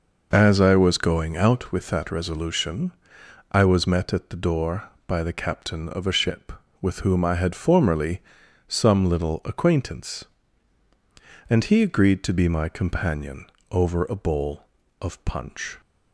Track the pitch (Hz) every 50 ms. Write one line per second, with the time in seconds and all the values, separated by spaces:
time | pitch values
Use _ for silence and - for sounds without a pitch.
0 | _ _ _ _ _ _ - 101 104 104 98 98 95 95 95 95 92 90 85 -
1 | - 87 82 82 80 80 80 82 95 110 123 120 - - - 92 - - - 80
2 | 80 - 87 85 85 92 82 78 82 82 - - - 78 80 107 175 180 _ _
3 | _ _ - - - - - - _ _ - 101 98 92 92 90 - 92 90 90
4 | 92 - - 90 - _ - 85 90 87 82 80 80 82 87 95 - - _ _
5 | _ - 95 85 82 85 85 - - - - _ _ - - 82 80 82 - 95
6 | 90 95 90 - - - - - _ - - - _ _ _ _ - 92 - -
7 | - 98 92 90 87 85 90 85 92 90 87 - - - 170 185 147 95 80 78
8 | 76 80 87 - _ _ _ _ _ _ _ _ _ _ - - - 113 101 98
9 | 95 90 85 82 85 80 80 - _ - - - - 170 170 143 - - - -
10 | - - - - - _ _ _ _ _ _ _ _ _ _ _ _ _ _ _
11 | _ _ _ - _ - - - _ - 120 113 - - 208 226 226 180 - -
12 | 98 98 95 90 - - 90 87 87 85 82 80 78 82 _ - 95 85 - -
13 | - 87 76 73 71 71 67 67 - _ _ _ _ _ - 90 90 85 87 87
14 | 85 - - 98 _ 87 78 71 71 73 71 - _ _ _ _ _ _ _ _
15 | - 87 - _ _ - - 69 64 - _ - - - - - _ _ _ _
16 | _ _